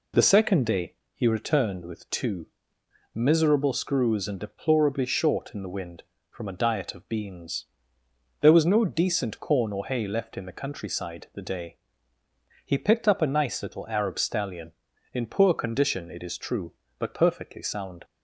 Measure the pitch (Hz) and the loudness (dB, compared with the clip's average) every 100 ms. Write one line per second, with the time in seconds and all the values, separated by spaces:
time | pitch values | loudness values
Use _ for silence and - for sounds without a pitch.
0 | _ 117 - 202 220 165 113 98 87 _ | _ 2 6 4 6 2 2 0 -2 _
1 | _ _ 120 110 - 147 113 92 85 87 | _ _ 2 2 0 0 0 -4 -8 -12
2 | - - 123 92 80 _ _ _ _ _ | -8 -4 -2 -4 -8 _ _ _ _ _
3 | _ 113 123 160 156 147 139 127 - 135 | _ -2 2 4 4 4 2 -2 -2 0
4 | 120 107 101 98 104 _ - 156 151 135 | 2 0 -2 -6 -8 _ 2 4 4 0
5 | 127 - 160 104 - 104 95 98 87 85 | -2 0 2 0 -4 -8 -6 -6 -6 -10
6 | _ _ _ - 104 92 117 107 - 92 | _ _ _ -8 -8 -2 0 0 -6 -12
7 | _ 113 104 90 85 - - _ _ _ | _ -4 -4 -10 -10 -12 -12 _ _ _
8 | _ _ _ _ 151 165 156 208 196 123 | _ _ _ _ 8 8 6 2 2 2
9 | 185 - 117 - - 143 110 98 - 131 | 0 0 -4 -6 0 0 0 -4 -4 -4
10 | 101 110 - - 92 - 135 147 98 - | -2 -4 -4 -10 -10 -8 -10 -8 -8 -6
11 | 87 85 - - 95 92 85 _ _ _ | -6 -10 -12 -12 -6 -6 -6 _ _ _
12 | _ _ _ _ _ _ _ 139 - 175 | _ _ _ _ _ _ _ 0 2 2
13 | - 190 143 147 135 - 98 101 98 110 | 4 2 2 0 -2 -4 -8 -8 -4 0
14 | 101 - - 110 101 90 80 _ _ _ | 0 -2 -4 -2 -4 -6 -12 _ _ _
15 | _ 127 117 - 196 - 117 117 139 95 | _ -6 -4 4 4 4 -2 0 0 -2
16 | 85 87 87 - - 117 82 _ _ _ | -6 -10 -8 -10 -4 -4 -4 _ _ _
17 | 117 - 170 - - - - 107 95 87 | -8 2 2 2 -14 -10 -8 -8 -8 -12
18 | - _ | -18 _